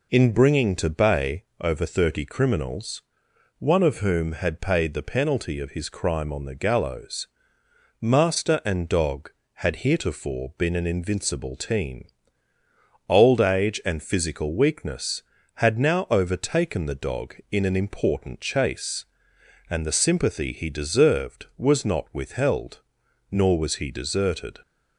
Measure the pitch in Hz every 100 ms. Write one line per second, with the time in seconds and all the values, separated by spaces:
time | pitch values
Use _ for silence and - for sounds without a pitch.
0 | _ 127 127 107 135 147 113 90 82 80
1 | 107 82 67 76 _ _ 85 80 87 -
2 | 85 78 71 - 135 92 65 67 - -
3 | _ _ _ _ _ _ 135 185 196 -
4 | 104 85 80 80 90 78 95 87 80 76
5 | - 123 151 131 - 71 69 - 73 -
6 | 90 80 76 71 69 67 98 117 73 62
7 | 55 - - _ _ _ _ _ _ _
8 | 110 131 165 - - 156 107 92 82 87
9 | 76 71 - _ _ - 87 80 127 165
10 | 92 - 73 65 65 - 87 87 85 87
11 | 87 101 - 69 65 65 - 110 71 62
12 | - _ _ _ _ _ _ _ _ _
13 | - 92 123 120 95 95 104 107 95 80
14 | - 95 82 - 76 87 147 151 78 65
15 | - - _ _ _ - 117 110 147 175
16 | - 104 90 90 - 160 175 95 76 69
17 | 67 62 60 - _ 101 95 95 101 -
18 | 104 71 67 62 - 139 113 - - -
19 | - _ _ _ _ _ _ 82 78 -
20 | - 175 120 - 69 - 80 73 73 90
21 | 151 76 65 _ - - 127 143 110 82
22 | - 71 65 - 139 76 60 - _ _
23 | _ _ _ 95 95 85 78 - 71 62
24 | 64 98 98 80 57 - _ _ _